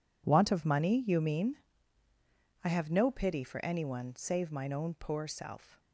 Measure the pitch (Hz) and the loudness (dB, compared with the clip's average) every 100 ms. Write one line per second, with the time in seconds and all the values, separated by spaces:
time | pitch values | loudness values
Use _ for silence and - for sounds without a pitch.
0 | _ _ - 156 202 180 156 143 170 247 | _ _ 4 4 6 2 2 2 2 2
1 | 233 170 156 151 220 294 _ _ _ _ | 2 2 2 0 -2 -4 _ _ _ _
2 | _ _ _ _ _ _ 180 170 156 175 | _ _ _ _ _ _ -2 0 2 4
3 | 262 - 190 156 127 - - 170 147 123 | 2 2 -2 -2 -6 -6 -4 -2 -2 -4
4 | 123 127 - 180 170 147 139 139 165 160 | -6 -10 -4 -2 -2 -4 -4 -2 -4 -6
5 | - 151 156 - - - - - _ | -6 -6 -6 -8 -10 -12 -16 -20 _